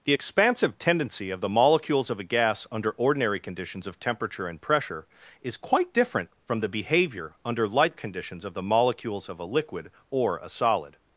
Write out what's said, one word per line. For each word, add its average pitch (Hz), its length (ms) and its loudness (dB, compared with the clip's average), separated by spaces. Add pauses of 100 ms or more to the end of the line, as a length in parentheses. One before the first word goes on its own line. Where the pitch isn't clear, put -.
The 143 100 2
expansive 196 680 2
tendency 151 500 0
of 92 120 -4
the 98 80 0
molecules 135 600 4
of 104 120 -4
a - 20 -8
gas 113 480 0
under 110 200 -2
ordinary 127 500 0
conditions 92 440 -10
of 92 140 -10
temperature 113 480 -4
and 85 140 -10
pressure 131 460 -2 (340)
is 123 160 -8
quite 359 360 0
different 233 360 0 (160)
from 113 160 -2
the 104 80 0
behavior 107 680 -2 (100)
under 117 220 0
light 139 300 2
conditions 90 480 -10
of 95 100 -8
the 95 80 -4
molecules 110 640 2
of 87 120 -12
a 87 40 -6
liquid 92 460 -4 (220)
or 117 260 0
a 87 100 -14
solid. 98 500 0 (180)